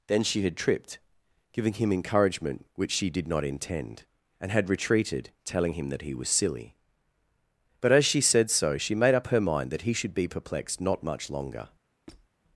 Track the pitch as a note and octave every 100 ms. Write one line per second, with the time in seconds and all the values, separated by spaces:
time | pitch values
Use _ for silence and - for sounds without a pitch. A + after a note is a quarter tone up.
0 | - G#2+ A2+ G#2+ F#2+ E2+ - G2+ - -
1 | _ _ _ _ _ - A2 G#2 A2 F#2
2 | - G#2 G2 - D#2 C2 - - F#2+ -
3 | G2 D#2+ D#2+ D#2+ C#2+ C#2+ - E2 A#1 A1
4 | _ _ _ _ F#2+ G#2+ F#2+ F#2+ - A2
5 | G#2+ C#2 A#1+ _ - F#2 E2+ E2 C#2 C2+
6 | D2 B1+ B1 - F#2+ B1+ A1 _ _ _
7 | _ _ _ _ _ _ _ _ B2 C#3
8 | C#3+ D3 - A#2+ A2+ - D#2 C#2+ - G#2+
9 | B2 B2+ - A#2 F#2+ D2+ C2 D#2 G2 A2+
10 | G#2+ F2+ F2+ - - D#2 - - F#2 F#2
11 | D#2+ D2 - C#2+ C#2 A1+ A1 _ _ _
12 | - - _ _ _